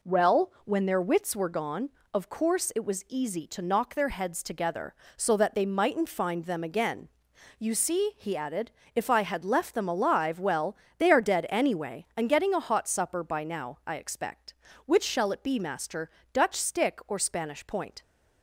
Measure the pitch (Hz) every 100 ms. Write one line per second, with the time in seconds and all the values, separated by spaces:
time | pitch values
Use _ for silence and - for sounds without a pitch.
0 | 180 180 175 180 370 _ - 202 190 185
1 | 180 381 - 208 180 170 151 156 277 _
2 | _ 202 - - 320 359 - 226 202 190
3 | - 262 247 180 147 - 175 196 247 -
4 | 285 202 185 165 - 175 170 160 73 _
5 | - - - 214 214 - 196 196 220 311
6 | 330 - 180 175 165 170 165 185 220 107
7 | - _ _ _ - _ 220 220 - 349
8 | 415 - 208 165 147 165 226 _ _ -
9 | 220 226 180 185 180 269 - 240 190 175
10 | 302 247 160 165 190 160 160 - _ _
11 | 339 294 214 180 165 214 285 180 135 123
12 | - - 233 302 392 359 - 214 - -
13 | 175 175 170 156 156 165 123 143 - 156
14 | - - 127 - - _ - - - 359
15 | - - 202 - 269 254 170 127 - 160
16 | 160 _ _ - 370 - - - 247 -
17 | - 196 - 180 156 147 - 208 143 -
18 | _ _ _ _